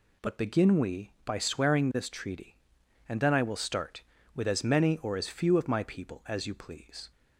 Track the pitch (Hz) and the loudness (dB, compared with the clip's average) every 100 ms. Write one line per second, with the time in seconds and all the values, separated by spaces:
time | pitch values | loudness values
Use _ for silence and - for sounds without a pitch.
0 | _ _ 107 - 110 165 190 185 107 90 | _ _ -8 -4 0 6 6 6 2 -2
1 | 104 _ - 107 - - 143 147 139 123 | -10 _ -6 -4 -2 2 2 4 2 0
2 | - - 101 92 - _ _ _ _ _ | -4 -8 -8 -8 -12 _ _ _ _ _
3 | - 113 143 143 117 104 - 98 80 - | -6 0 2 2 0 -2 -4 -4 -4 -12
4 | _ _ _ - 107 98 117 147 160 156 | _ _ _ -4 -2 0 2 4 4 2
5 | 110 95 - - 170 175 - 113 98 - | -2 -4 -6 -2 4 4 2 -2 -2 -10
6 | 85 76 - 104 95 95 - 80 - - | -14 -14 -6 -6 -6 -10 -12 -16 -14 -16
7 | - _ _ | -16 _ _